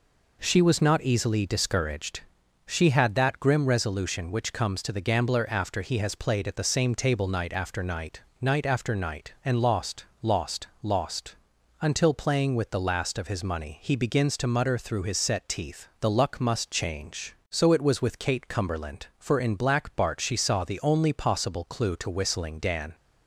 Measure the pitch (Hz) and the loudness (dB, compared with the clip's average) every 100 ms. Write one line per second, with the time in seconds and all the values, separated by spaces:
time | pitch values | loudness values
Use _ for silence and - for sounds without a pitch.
0 | _ _ _ _ - 180 175 - 151 160 | _ _ _ _ 2 6 6 6 4 4
1 | 131 120 120 107 98 101 - 95 78 76 | 2 2 2 0 0 -2 0 0 0 -6
2 | - - - _ _ _ - - 170 135 | -10 -12 -18 _ _ _ -8 4 4 6
3 | 156 104 131 - 135 151 135 120 113 98 | 4 4 0 2 2 4 4 2 0 -2
4 | 92 - 85 107 - - 110 95 - 101 | -2 -4 -4 -4 -6 -2 -2 -2 -4 -4
5 | 87 117 120 123 110 110 90 104 92 98 | 0 0 2 0 0 -2 -2 -6 -2 -2
6 | 101 - - 104 98 - - 135 127 117 | -2 -2 -2 -2 -2 -4 -2 0 0 0
7 | 135 117 95 92 87 95 90 - 90 82 | 0 0 0 -2 -4 -6 -6 -6 -4 -4
8 | 80 - _ _ 127 147 139 127 - 104 | -8 -14 _ _ -2 0 0 0 0 -2
9 | 85 76 - - 139 120 120 101 - - | -2 -6 -14 -8 -2 2 4 2 -2 -12
10 | - _ 113 98 80 - - _ 104 98 | -16 _ 0 0 0 -8 -10 _ -2 0
11 | 80 - - - _ _ _ _ 156 139 | 0 -8 -12 -20 _ _ _ _ -2 4
12 | 165 143 - 143 139 120 104 98 92 90 | 2 2 0 2 2 0 0 -2 0 0
13 | 85 - 92 95 95 82 76 76 - 131 | -2 -6 -6 -4 -4 -4 -6 -10 -2 0
14 | 117 143 143 - 127 120 123 123 - 110 | 2 2 2 0 0 0 0 -2 -2 -4
15 | 92 92 - 104 - - 90 - - _ | -2 -2 0 -2 -4 -8 -8 -12 -20 _
16 | 110 107 139 - 120 113 - - 87 76 | 2 4 2 0 -2 0 -2 -4 -4 -6
17 | 73 - - _ _ - 165 165 147 127 | -10 -12 -12 _ _ 2 4 6 4 2
18 | 120 - - 127 - - 92 82 73 71 | 0 -2 -4 -4 -2 -2 -2 -2 -6 -12
19 | - _ - 139 120 98 127 143 - - | -18 _ -2 0 2 0 2 0 -2 0
20 | 87 - - 117 - 101 87 98 147 156 | 0 0 -4 -2 0 0 -2 -2 2 2
21 | 160 139 120 98 104 85 85 - 107 85 | 2 2 0 0 -2 -6 -8 -2 -2 0
22 | - 90 98 - 80 78 95 82 76 - | -4 -2 -2 -2 -6 -4 -2 -2 -6 -14
23 | _ _ | _ _